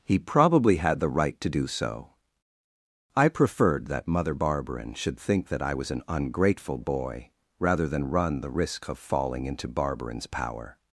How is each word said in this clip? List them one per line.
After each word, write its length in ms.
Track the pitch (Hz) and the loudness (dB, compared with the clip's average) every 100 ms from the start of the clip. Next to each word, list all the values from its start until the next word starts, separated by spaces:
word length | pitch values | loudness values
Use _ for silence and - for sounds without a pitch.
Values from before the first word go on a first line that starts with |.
He 160 | - 98 | 2 0
probably 580 | - 143 165 165 117 87 | 4 4 6 8 6 4
had 220 | 82 78 | 2 2
the 100 | 80 | 0
right 300 | 69 73 - | 0 0 -2
to 80 | - | -2
do 200 | 76 65 | -2 -2
so. 420 | - 58 57 - _ _ _ _ _ _ _ _ _ _ - | -4 -4 -6 -14 _ _ _ _ _ _ _ _ _ _ 2
I 120 | 151 | 2
preferred 600 | - 139 - 104 71 64 | 4 2 6 4 4 -2
that 180 | 69 - | -6 0
Mother 280 | 85 80 | 0 0
Barberin 640 | 71 78 73 64 60 57 | 0 0 0 -4 -8 -10
should 240 | - - 62 | -6 -6 -4
think 300 | - 101 - | 0 0 0
that 140 | 69 | -4
I 120 | 69 | -4
was 160 | 67 67 | -4 -4
an 120 | 65 - | -6 -4
ungrateful 720 | 80 69 67 98 98 - 67 | -4 -2 2 2 2 -4 -6
boy 520 | 64 67 64 60 - _ _ _ | -4 -4 -4 -10 -14 _ _ _
rather 300 | 87 87 78 | 0 2 0
than 220 | 73 69 | -2 0
run 300 | 85 87 71 | 0 0 -4
the 100 | 67 | -4
risk 380 | 69 82 - - | -2 -2 -4 -8
of 100 | 65 | -10
falling 480 | - 69 67 64 67 | -4 -2 -2 -4 -6
into 220 | 69 64 | -6 -6
Barberin's 580 | 62 69 64 58 60 - | -2 -2 -4 -8 -10 -10
power. 500 | - 60 58 55 - _ | -8 -6 -8 -14 -18 _